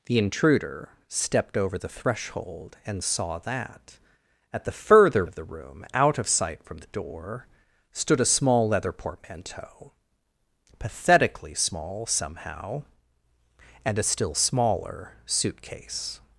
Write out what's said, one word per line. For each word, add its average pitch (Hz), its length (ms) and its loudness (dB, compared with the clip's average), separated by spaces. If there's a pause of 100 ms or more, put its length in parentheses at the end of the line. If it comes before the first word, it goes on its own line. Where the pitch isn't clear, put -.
The 120 120 2
intruder 101 720 2 (180)
stepped - 500 -2
over 98 200 -2
the - 120 -8
threshold, - 960 -6
and 98 180 -6
saw 85 360 -2
that, - 600 -10 (540)
at 117 100 -6
the - 80 -4
further 160 580 6
of - 80 -14
the 82 80 -10
room 71 400 -14 (100)
out 143 240 4
of 110 100 -4
sight 82 360 -2
from - 140 -14
the - 100 -18
door, 92 580 -8 (460)
stood - 280 2
a 120 60 4
small 120 420 4
leather 92 240 0
portmanteau - 1000 -12 (880)
pathetically 113 760 2
small, 95 520 -4
somehow 85 760 -6 (1040)
and 107 140 0
a 104 60 0
still 85 300 0
smaller 92 800 0 (100)
suitcase. - 960 -6 (180)